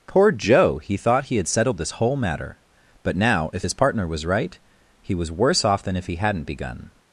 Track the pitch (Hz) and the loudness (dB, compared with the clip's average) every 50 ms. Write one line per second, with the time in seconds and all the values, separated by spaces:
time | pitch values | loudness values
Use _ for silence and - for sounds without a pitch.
0 | _ - - 185 196 214 165 104 - 95 123 175 175 90 69 73 - - 98 98 | _ 0 2 4 4 4 2 0 2 4 4 6 6 4 0 -2 -4 -4 -4 -2
1 | - 117 120 135 139 - 135 107 85 - - 113 113 131 113 82 82 - - - | 2 2 2 2 0 0 -2 -2 0 0 0 0 0 0 0 -2 -6 -8 -4 -2
2 | 117 120 143 143 120 90 73 64 65 - - _ _ _ _ _ _ _ _ _ | -2 0 0 0 -2 -2 -2 -4 -8 -12 -12 _ _ _ _ _ _ _ _ _
3 | _ 95 - 87 107 120 113 82 78 - - 107 - 90 - - 131 139 - 120 | _ -2 0 2 2 2 2 2 0 -2 -4 -6 -6 -6 0 2 2 2 2 0
4 | 107 80 80 78 78 85 92 110 143 - - _ _ _ _ _ _ _ _ _ | -2 -2 -4 -4 -2 0 0 0 -2 -4 -8 _ _ _ _ _ _ _ _ _
5 | _ - 101 87 85 80 82 82 113 139 185 - - 107 98 98 - 101 92 90 | _ -4 -2 -2 -2 -4 0 2 2 2 2 2 2 2 2 2 0 -4 -4 -4
6 | 90 - 90 85 107 104 101 85 69 - 73 69 71 64 60 - - - _ _ | -4 -4 -4 -2 -2 -2 -2 -2 -4 -8 -8 -6 -6 -8 -8 -12 -14 -18 _ _
7 | _ _ | _ _